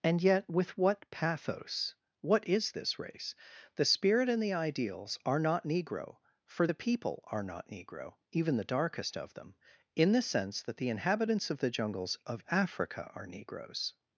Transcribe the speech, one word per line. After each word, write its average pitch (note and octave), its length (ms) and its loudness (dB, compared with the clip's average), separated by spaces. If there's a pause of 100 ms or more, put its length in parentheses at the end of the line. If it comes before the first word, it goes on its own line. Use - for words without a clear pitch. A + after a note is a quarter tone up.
And E3+ 200 4
yet, F#3+ 260 4
with F3 280 0
what F#3+ 340 2
pathos! - 840 -4 (260)
What G3 260 2
is G#3 240 2
this - 280 -4
race? - 360 -10 (400)
The D3 100 2
spirit A#3 440 4
and A#3 120 2
the G#3 120 0
ideals B2 720 -2
are C3+ 140 4
not D#3+ 240 2
Negro: D3+ 540 -2 (280)
for - 220 2
the E3 100 2
people A#3 500 -2
are G#2+ 180 -4
not F2+ 260 -8
Negro, E2+ 460 -10 (160)
even D#3+ 260 2
the G2+ 80 0
darkest - 520 -2
of C#2+ 180 -8
them, - 200 -16 (400)
in E3+ 180 6
the B3 100 4
sense G2+ 400 -2
that - 140 -6
the B2 120 -2
inhabitants G#3 600 0
of C#3+ 80 -2
the B2 120 2
jungles G2+ 540 -2
of A2+ 260 -6
Africa - 640 -2
are - 120 -10
Negroes. - 680 -10 (220)